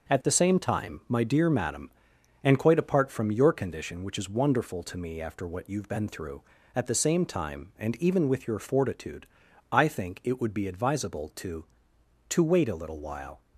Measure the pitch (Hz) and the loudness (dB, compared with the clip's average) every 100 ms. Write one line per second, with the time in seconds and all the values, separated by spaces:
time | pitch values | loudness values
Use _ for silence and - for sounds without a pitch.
0 | _ 139 156 - 180 185 - 104 92 98 | _ 2 4 4 4 4 2 -2 -4 -12
1 | _ 120 113 139 170 131 78 71 73 _ | _ 0 2 2 4 2 0 -6 -14 _
2 | _ _ _ _ 139 135 160 160 - 143 | _ _ _ _ 4 6 6 6 4 2
3 | 135 - 107 107 147 - 95 80 - 87 | 2 0 0 4 4 4 -6 -6 -10 -8
4 | 98 - 95 104 143 123 - 90 87 92 | -8 -8 -4 0 2 2 -2 -8 -8 -8
5 | 85 82 80 - 90 90 - 101 98 110 | -8 -8 -8 -8 -8 -8 -6 -8 -6 -4
6 | 104 - 78 69 _ _ _ 127 120 117 | -4 -6 -10 -10 _ _ _ -4 -2 0
7 | - 170 180 95 76 71 80 - 110 117 | 2 2 0 -2 -6 -8 -14 -6 -6 0
8 | 175 185 143 127 - 104 - 135 123 - | 0 2 2 0 -2 -6 -2 0 0 -4
9 | - 73 - _ _ _ _ 123 151 - | -12 -14 -18 _ _ _ _ 4 4 0
10 | 90 92 - 127 113 101 98 90 120 147 | -8 -6 -6 -2 -4 -2 -6 -2 -2 -2
11 | 98 78 76 - 95 80 - _ _ _ | -4 -8 -10 -10 -10 -10 -12 _ _ _
12 | _ _ _ - 160 180 127 82 80 78 | _ _ _ 0 4 4 2 -4 -8 -8
13 | 76 73 69 73 _ | -8 -10 -10 -16 _